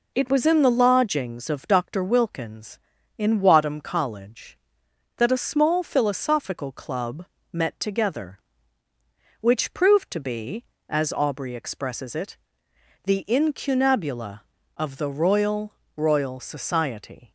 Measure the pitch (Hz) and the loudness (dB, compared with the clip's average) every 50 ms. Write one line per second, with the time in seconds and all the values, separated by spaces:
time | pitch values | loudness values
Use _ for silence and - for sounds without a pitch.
0 | _ _ _ 262 269 - 262 262 233 311 330 311 285 254 240 240 247 247 254 254 | _ _ _ -2 0 2 0 2 4 4 4 6 6 4 4 4 4 6 6 4
1 | 254 208 - 143 127 120 117 120 - - 151 135 - - 208 180 175 _ - 196 | 2 2 -2 -4 -4 -4 -8 -10 -6 -6 -6 -6 0 2 2 2 2 _ -4 -4
2 | 185 190 226 247 240 - - - 120 110 110 110 110 - - _ _ _ _ _ | 0 2 2 2 2 0 -4 -10 -10 -10 -10 -14 -16 -18 -20 _ _ _ _ _
3 | _ _ _ - 208 214 226 202 190 190 165 156 151 151 147 151 - - - 170 | _ _ _ -2 0 0 0 4 6 6 6 6 6 2 -6 -6 -8 -4 -2 -2
4 | 147 123 107 101 98 101 113 - - - - _ _ _ _ _ _ _ _ _ | -2 -2 -6 -8 -12 -14 -18 -20 -20 -20 -20 _ _ _ _ _ _ _ _ _
5 | _ _ _ - 240 233 262 254 - - - 294 302 311 339 359 339 - - 277 | _ _ _ -2 0 0 0 -2 -4 -4 0 2 2 2 2 0 -2 0 0 0
6 | 233 208 190 - - - 302 302 - - 175 - 143 139 - - - - 135 127 | 0 0 -2 -4 -2 -2 -2 -2 -2 -6 -8 -6 -8 -10 -10 -12 -10 -6 -4 -4
7 | 120 120 131 156 175 _ _ _ _ _ - 165 165 151 _ _ - 220 190 226 | -4 -4 -6 -10 -14 _ _ _ _ _ -4 -4 -4 -4 _ _ -8 -6 -2 -2
8 | 220 196 160 120 98 90 95 _ _ _ _ _ _ _ _ _ _ _ _ _ | -2 -2 -4 -6 -10 -10 -14 _ _ _ _ _ _ _ _ _ _ _ _ _
9 | _ _ _ _ _ _ _ _ - 233 247 - - - _ - 349 403 415 392 | _ _ _ _ _ _ _ _ 2 2 2 2 -2 -8 _ 2 6 6 6 6
10 | - _ - 165 135 131 120 113 110 117 170 240 _ _ _ _ _ - - 151 | 4 _ -8 -6 -4 -4 -6 -4 -6 -6 -8 -8 _ _ _ _ _ -2 0 0
11 | 156 147 - - 147 147 135 147 135 127 123 120 - - - _ 151 131 120 - | 0 0 0 0 0 0 -2 -4 -8 -8 -8 -8 -10 -12 -8 _ -6 -6 -6 -8
12 | 135 120 - 151 190 - - _ _ _ _ _ _ _ _ _ _ _ _ _ | -10 -6 -6 -6 -8 -8 -12 _ _ _ _ _ _ _ _ _ _ _ _ _
13 | _ 185 196 196 - - 226 277 311 320 285 - - 277 262 254 262 269 269 220 | _ -2 -2 0 0 0 0 2 2 0 -2 -2 -2 -2 0 2 2 2 2 2
14 | 165 143 127 120 117 104 101 110 _ _ _ _ _ _ _ - 156 143 139 - | 0 -4 -4 -4 -6 -8 -10 -12 _ _ _ _ _ _ _ -6 -6 -6 -4 -4
15 | 156 143 139 143 160 185 202 208 208 208 208 208 214 208 _ _ _ _ _ - | -4 -4 -2 0 2 2 2 2 2 0 -2 -4 -6 -8 _ _ _ _ _ -2
16 | 151 156 151 147 139 131 131 127 - - - 139 - - 180 165 160 139 117 104 | 2 2 2 2 0 -2 -6 -10 -12 -14 -12 -10 -6 -2 0 0 0 0 -4 -8
17 | - - - - 123 - | -12 -16 -18 -20 -20 -20